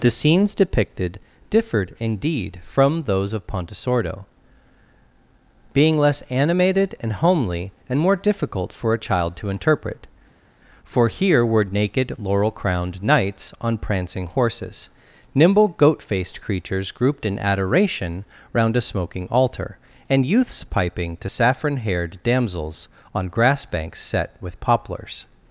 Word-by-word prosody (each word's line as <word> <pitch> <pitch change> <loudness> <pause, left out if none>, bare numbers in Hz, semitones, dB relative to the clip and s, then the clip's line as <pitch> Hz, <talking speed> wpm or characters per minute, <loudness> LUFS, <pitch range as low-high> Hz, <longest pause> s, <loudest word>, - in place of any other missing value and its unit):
The 120 - +6
scenes 165 - +5
depicted 105 - 0 0.3
differed 215 - +1
indeed 110 - -3
from 140 +4 +2
those 100 -3 -1
of 110 -3 -5
Pontesordo, 100 +3 -3 1.5
being 155 +2 +5
less 145 -1 +3
animated 180 +8 +2
and 115 -2 -3
homely 105 - +1 0.2
and 130 +2 0
more 190 +5 +4
difficult 175 - -2
for 115 -1 0
a - - -6
child 85 -5 -1
to 100 - -7
interpret; 145 +10 -1 0.8
for 120 -1 +2
here 150 - +3
were 110 -2 +3
naked 105 +6 -1
laurel 100 0 +1
crowned 90 -2 -4
knights 100 -2 +1
on 115 -1 -1
prancing 95 -3 -3
horses, 115 +6 -2 0.5
nimble 195 +9 +7
goat 155 -4 +4
faced 95 -3 -4
creatures 95 -1 -4
grouped 135 -1 -1
in 100 -1 -2
adoration 100 - +1 0.3
round 115 0 +2
a 125 - +3
smoking 90 -3 -5
altar 130 +1 0 0.3
and 135 -1 +4
youths 235 - +1
piping 90 -2 -3
to 95 - -7
saffron 130 +7 +2
haired 90 -6 -3
damsels 90 -11 -1 0.3
on 95 - -2
grass 120 +10 +2
banks 80 -1 -6
set - - -1
with 90 -1 -10
poplars. - - -2
115 Hz, 130 wpm, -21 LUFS, 95-145 Hz, 1.5 s, nimble